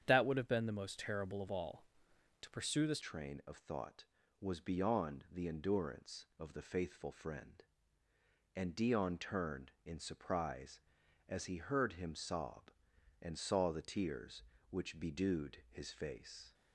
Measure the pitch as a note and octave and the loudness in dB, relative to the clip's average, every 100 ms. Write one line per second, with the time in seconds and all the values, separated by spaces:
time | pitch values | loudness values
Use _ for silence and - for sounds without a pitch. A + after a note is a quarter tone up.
0 | - C3 A#2+ C3+ A#2+ A#2 A2+ G#2 G2 - | 10 8 8 2 4 2 2 -2 -4 -6
1 | - G#2 F#2+ G2+ F#2+ F#2+ E2 - - _ | -2 -2 -2 -2 -2 -2 -2 -8 -16 _
2 | _ _ _ _ - - - D3+ D#3 D3+ | _ _ _ _ -10 -6 0 2 2 0
3 | - E2+ C#2+ C#2+ - D#2+ - D2 A1+ - | -4 -6 -6 -6 -10 -14 -6 -4 -4 -10
4 | - _ _ _ G2 E2+ - F2+ G2 A2+ | -20 _ _ _ -4 -2 0 2 4 4
5 | D#2 C#2 - E2+ F2 D#2+ F2+ G2+ D#2 - | 2 -4 -10 -4 -2 0 2 4 2 -4
6 | - - - - D#2 D2+ - F#2 F2 - | -12 -14 -14 -12 -10 -10 -2 0 0 -4
7 | C#2+ - D#2+ C#2+ - D2 - _ _ _ | -8 -6 -6 -6 -10 -20 -20 _ _ _
8 | _ _ _ _ _ F#2+ F2+ D#2+ A#2 A2+ | _ _ _ _ _ -4 -4 2 4 6
9 | F#2 F2 - G2 E2 C#2 C2+ _ - E2 | 4 0 0 0 0 -4 -10 _ -10 -8
10 | - - - F2 D#2+ B1+ C2+ - _ _ | -8 -10 0 0 2 -4 -10 -16 _ _
11 | _ _ - F#2+ - F2 E2 C#3 A#2+ E2+ | _ _ -6 -6 -4 -6 0 2 2 0
12 | E2+ D#2+ - F2 C2+ A1 - _ _ - | -6 -6 -2 -2 -2 -8 -20 _ _ -20
13 | - _ E2+ D#2+ - G2 F2+ D#2+ - G#2+ | -20 _ -8 -6 2 4 4 0 -4 0
14 | F2 C2 - - - - _ F#2 - E2 | 0 -2 -8 -14 -18 -20 _ -4 -4 -4
15 | E2 D2 G2 E2+ C#2 - - - D2+ - | -4 2 2 2 0 -8 -14 -10 -10 -6
16 | D2+ B1 - - - _ _ | -6 -6 -12 -16 -16 _ _